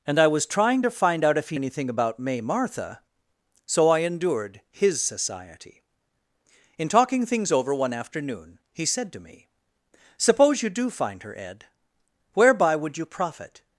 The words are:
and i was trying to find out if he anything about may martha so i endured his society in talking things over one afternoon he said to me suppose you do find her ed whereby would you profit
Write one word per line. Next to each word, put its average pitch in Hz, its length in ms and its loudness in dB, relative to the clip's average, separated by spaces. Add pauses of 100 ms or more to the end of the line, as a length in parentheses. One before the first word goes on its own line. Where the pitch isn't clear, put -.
and 147 140 2
i 156 80 8
was 151 180 2
trying 240 380 0
to 240 100 0
find 170 340 0
out 151 120 4
if 147 120 -4
he 160 80 -6
anything 135 360 -4
about 117 300 -2
may 127 220 -4
martha 135 600 -6 (640)
so 160 240 4
i 160 100 4
endured 160 640 -4 (100)
his 190 320 0
society 92 800 -10 (920)
in 160 120 -4
talking 247 360 4
things 220 260 -2
over 135 220 2
one 135 200 0
afternoon 117 680 -8 (120)
he 165 140 -8
said 214 280 -4
to 107 60 -14
me - 300 -20 (680)
suppose 277 460 4
you 220 60 -2
do 240 200 -4
find 98 340 -6
her 104 140 -14
ed 98 280 -14 (680)
whereby 196 420 6
would 151 220 -6
you 160 80 -6
profit - 560 -8 (180)